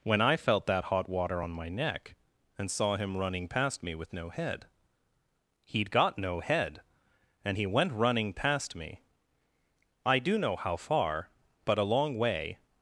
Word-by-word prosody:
When 110 0 +4
I 145 +8 +6
felt 105 -10 +2
that 95 -1 +2
hot 95 -1 0
water 90 -1 -1
on 85 0 -4
my 85 0 -8
neck - - -3 0.4
and 95 -1 -5
saw 100 +2 +2
him 100 -2 -4
running 90 -2 -2
past 130 -1 0
me 85 -2 -4
with 80 +2 -11
no 85 -2 -8
head - - -5 1.0
he'd 105 -3 -1
got - - +5
no 90 -3 -3
head, 80 - 0 0.6
and 100 0 -1
he 105 -1 0
went 135 - +3
running 115 -2 +2
past 140 +9 0
me. 80 -3 -12 1.0
I 130 +1 +7
do 190 - +2
know 200 - 0
how - - -3
far, 75 0 0 0.4
but 105 -1 +3
a 105 - +4
long 135 +5 +2
way.... 120 0 0
100 Hz, 175 wpm, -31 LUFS, 90-115 Hz, 1.0 s, I